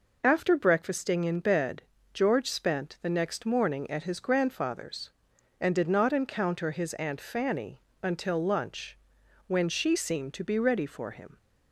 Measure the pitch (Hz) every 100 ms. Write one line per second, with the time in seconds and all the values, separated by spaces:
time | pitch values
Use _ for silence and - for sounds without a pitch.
0 | _ _ 247 320 - 320 190 165 - 175
1 | - 175 170 170 208 180 131 151 _ _
2 | _ - 196 247 - - 180 143 147 -
3 | 175 170 165 - 220 247 196 139 139 151
4 | 170 175 - 269 262 - 131 117 - -
5 | - _ _ _ _ _ 180 180 165 196
6 | 240 285 262 - 180 175 160 151 170 -
7 | 156 143 - 233 269 160 110 127 _ _
8 | 185 175 190 165 175 196 117 - - -
9 | _ _ _ _ - 185 175 - 320 339
10 | - 160 135 - 180 214 247 233 143 -
11 | 110 - - - _ _ _